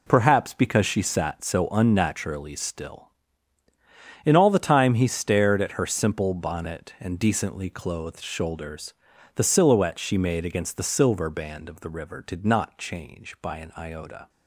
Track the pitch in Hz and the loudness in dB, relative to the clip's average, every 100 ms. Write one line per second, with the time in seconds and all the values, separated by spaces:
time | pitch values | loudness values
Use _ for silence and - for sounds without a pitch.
0 | _ 127 120 135 - - 123 117 101 110 | _ 4 6 4 2 -2 2 4 2 -2
1 | - - 76 - - 95 85 104 117 101 | -2 -2 -2 -6 -2 -2 0 2 4 4
2 | 80 - 85 73 73 71 - - 73 - | 2 -2 -8 -8 -10 -10 -10 -10 -14 -14
3 | _ _ _ _ _ _ _ _ _ - | _ _ _ _ _ _ _ _ _ -20
4 | - - - 160 202 196 - 143 131 117 | -20 -4 4 6 6 4 4 4 6 4
5 | 127 - - 104 101 101 98 - 90 - | 2 0 0 2 4 2 -2 -4 -4 0
6 | 110 104 95 90 82 85 85 85 - - | 0 0 -2 -2 -6 -6 -8 -10 -16 -14
7 | 101 90 110 98 98 - 92 - 92 85 | -10 -2 0 0 -6 -6 -10 -8 -8 -6
8 | 80 - - - 85 80 76 76 - _ | -8 -12 -12 -6 -4 -6 -10 -12 -16 _
9 | _ _ - - 117 - 160 113 87 - | _ _ -12 -2 2 4 6 6 2 -2
10 | - 98 90 85 85 87 80 - - - | -4 0 0 -2 -4 -6 -6 -6 -6 2
11 | 135 98 80 80 76 76 80 80 85 82 | 2 2 -4 -6 -10 -12 -16 -14 -12 -12
12 | 80 67 - 87 104 113 82 _ - 87 | -12 -14 -12 -6 0 0 -2 _ -12 -12
13 | - - - - - 78 80 82 82 80 | -12 -18 -20 -12 -10 -10 -12 -12 -12 -12
14 | 78 - - _ | -14 -18 -20 _